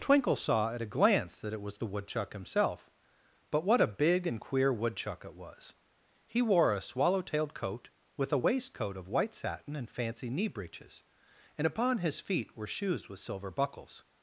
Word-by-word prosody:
Twinkle 280 -2 +5
saw 110 +1 +1
at 120 - -5
a 115 - -3
glance 105 - +4
that 105 0 -5
it 110 - -5
was 105 0 -8
the 115 - -3
woodchuck 105 +1 -4
himself, 95 -3 -1 0.6
but 150 +1 +2
what 225 +6 +5
a - - +6
big 165 - +3
and 115 -10 -2
queer 135 0 +2
woodchuck 115 0 -3
it - - -13
was! - - -15 0.5
He 240 - +1
wore 195 - +5
a 100 - -2
swallow 175 - +2
tailed 155 -4 -2
coat, 105 +5 -6 0.3
with 135 +1 -1
a 135 - +4
waistcoat 240 - 0
of 95 0 -10
white 220 - +1
satin 145 - -5
and 125 -6 -6
fancy 120 0 -4
knee 185 - 0
breeches, 100 - -10 0.6
and 155 - +3
upon 240 +9 +1
his 165 -4 -1
feet 175 - -2
were 105 -1 -6
shoes 180 - -2
with 100 -1 -8
silver 95 -1 -6
buckles. 140 +9 -4
130 Hz, 190 wpm, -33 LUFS, 105-175 Hz, 0.6 s, a